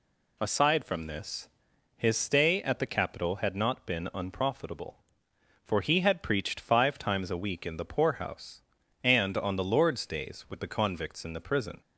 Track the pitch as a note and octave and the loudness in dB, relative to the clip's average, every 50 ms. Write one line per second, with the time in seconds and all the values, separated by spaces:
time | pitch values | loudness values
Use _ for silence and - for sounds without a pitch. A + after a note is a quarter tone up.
0 | _ _ _ _ _ _ _ _ G#2+ - - - C#3+ D3 D#3+ D#3 - - - E2 | _ _ _ _ _ _ _ _ -4 -2 2 4 4 4 4 2 0 -4 -6 -6
1 | D#2+ D#2 D2+ D#2 - - - - - _ _ _ _ _ _ _ _ _ _ _ | -4 -6 -6 -8 -8 -8 -10 -12 -12 _ _ _ _ _ _ _ _ _ _ _
2 | - A2+ A2 - - - - C#3 D3+ D#3+ F3+ G3+ - - B2 - - - - - | 0 2 2 2 -2 2 4 4 6 4 2 2 0 -2 -2 -2 -4 -2 0 0
3 | F#2+ - - - F2 E2+ G2 G2 - G2+ F#2 G2 G#2+ A#2+ B2+ - _ - F2 E2 | 0 0 -2 -2 -2 -2 0 0 -2 -2 0 0 0 0 0 -4 _ -6 -4 -4
4 | E2+ F#2 - G2 F2+ F#2 - - C3 C3+ C3 - - - E2+ D2 E2+ E2+ - _ | -4 -6 -6 -6 -6 -6 -4 -2 -2 -2 -2 -6 -10 -10 -10 -10 -10 -14 -14 _
5 | _ _ _ _ _ _ _ _ _ _ _ _ _ - A2 G2+ F#2 - D#3+ F#3 | _ _ _ _ _ _ _ _ _ _ _ _ _ 0 0 2 4 4 2 4
6 | F3 G3+ F#3+ E3+ - - G#2+ G2 - - - - - - A#2 A#2 B2+ C#3+ C#3+ - | 4 2 0 0 -2 0 0 0 0 -2 -6 -6 0 2 4 4 4 4 0 -2
7 | - G#2 G2 G2 F#2 F2 F#2+ F2 G2 G2+ F#2 E2 - F2 E2 D#2+ E2+ - - - | -2 -2 0 0 0 -2 -4 -4 -2 -4 -6 -6 -6 -8 -6 -6 -8 -4 0 2
8 | D#3 D#3+ C#3 - F2+ - - - - - - - _ _ _ _ _ _ _ _ | 2 2 0 -2 -8 -8 -8 -12 -16 -18 -18 -20 _ _ _ _ _ _ _ _
9 | - B2+ B2+ A#2+ G2 G2 F#2 G#2+ F#2 G2+ G2 F#2 F#2 F#2+ G#2+ C#3 E3 E3 C#3 - | 4 4 6 6 4 2 0 0 0 0 0 0 0 2 4 4 4 2 0 -4
10 | - _ D#2+ D2+ C2+ - - - - - G2+ - G2 F#2 - - G#2+ G2+ F2+ D#2 | -8 _ -6 -6 -6 -8 -12 -16 -12 -14 -8 -8 -8 -6 -2 0 0 0 0 -4
11 | D#2+ D2+ - - - E2+ D#2+ E2 - - C#3+ C#3+ G#2+ G#2 - - _ _ _ | -6 -8 -8 -10 -10 -8 -8 -8 -4 -2 -2 -2 -2 -4 -12 -14 _ _ _